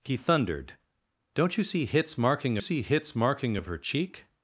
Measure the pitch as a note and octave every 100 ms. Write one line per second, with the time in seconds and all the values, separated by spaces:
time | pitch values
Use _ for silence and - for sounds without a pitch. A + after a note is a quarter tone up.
0 | - B2+ - D#3+ G2+ D2 C2+ - _ _
1 | _ _ _ - F3 - G3+ F3+ B2 D#3
2 | D#3 - A#2+ C#3+ C3+ G#2+ - D#3+ G2+ D3+
3 | - A#2 A#2 C#3 B2 G2+ F2 E2+ - C#3
4 | F#3 - - _